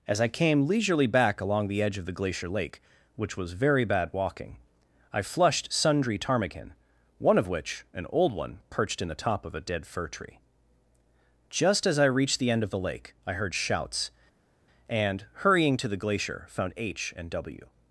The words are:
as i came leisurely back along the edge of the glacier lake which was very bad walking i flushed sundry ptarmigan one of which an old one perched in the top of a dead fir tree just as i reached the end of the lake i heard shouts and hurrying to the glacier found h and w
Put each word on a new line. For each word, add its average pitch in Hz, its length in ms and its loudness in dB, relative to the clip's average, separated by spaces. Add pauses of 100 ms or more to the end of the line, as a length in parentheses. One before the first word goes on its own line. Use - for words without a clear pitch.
as 104 120 0
i 117 80 4
came 147 400 2
leisurely 185 400 6
back 113 340 4
along 104 260 2
the 101 140 0
edge 104 160 0
of 90 80 -8
the 92 60 -6
glacier 90 380 -2
lake 87 320 -4 (340)
which 107 220 -6
was 90 160 -6
very 131 320 4
bad 95 260 0
walking 95 460 -4 (560)
i 107 80 0
flushed - 500 2
sundry 139 460 2
ptarmigan 104 560 -2 (460)
one 202 180 4
of 120 100 2
which 85 460 -6
an 90 160 -8
old 160 240 2
one 69 260 -6 (100)
perched - 320 -2
in 90 80 -4
the 78 60 -6
top 107 300 -2
of - 80 -8
a 98 80 -6
dead 85 240 -6
fir 87 220 -8
tree - 320 -16 (1080)
just 196 360 2
as 156 140 2
i 143 60 8
reached 135 340 2
the 123 100 2
end 117 140 2
of 95 80 -2
the 101 80 -2
lake 85 340 -6 (140)
i 98 60 -2
heard 92 200 -2
shouts - 560 -4 (800)
and 101 440 0
hurrying 165 440 4
to 120 120 -4
the 101 80 -2
glacier 101 520 -4
found 92 280 -4
h - 400 -6
and 85 140 -10
w - 360 -8 (240)